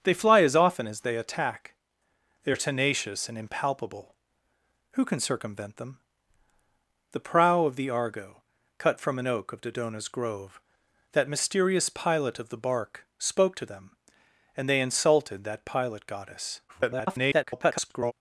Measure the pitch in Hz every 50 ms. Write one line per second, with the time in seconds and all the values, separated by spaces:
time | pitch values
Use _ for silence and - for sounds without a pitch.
0 | _ 190 170 - - 214 220 214 170 135 127 160 175 175 175 - 120 107 107 -
1 | - 127 117 117 113 - - - 151 123 107 - _ - _ _ _ _ _ _
2 | _ _ _ _ _ _ _ _ _ 143 131 - - 151 139 131 135 143 135 -
3 | - 104 101 - - - 117 110 110 110 - - - 139 135 - 117 98 - 101
4 | 95 _ _ _ _ _ _ _ _ _ _ _ _ _ _ _ _ _ _ 262
5 | 262 - 190 135 - - 131 - - 110 101 101 104 101 - - 120 127 131 _
6 | _ _ _ _ _ _ _ _ _ _ _ _ _ _ _ _ _ _ _ _
7 | _ _ - 143 _ - - 170 170 175 175 175 165 147 127 127 135 135 120 120
8 | 120 113 107 110 98 98 - _ _ _ _ _ _ _ _ _ - 165 127 -
9 | - 151 135 127 123 127 123 107 95 - - 110 - 120 113 123 117 117 110 107
10 | 104 - - 127 120 113 107 98 98 95 - - _ _ _ _ _ _ _ _
11 | _ _ - 151 131 143 147 - - - - 196 185 190 190 175 - - - -
12 | - 175 165 156 139 123 - - 117 - 123 113 113 127 127 120 104 _ - -
13 | _ _ _ _ - - - - 190 185 190 - 123 - 101 98 95 95 _ _
14 | _ _ _ _ _ _ _ _ _ _ _ - 131 135 139 135 131 127 - -
15 | - 165 151 151 - - 104 98 101 107 107 - _ - - 135 127 123 107 104
16 | _ - 104 101 98 98 95 - - - - - _ _ - - - 120 123 131
17 | 110 185 - 131 127 135 139 156 135 - - - - 165 - - - _ _ -
18 | 123 120 - _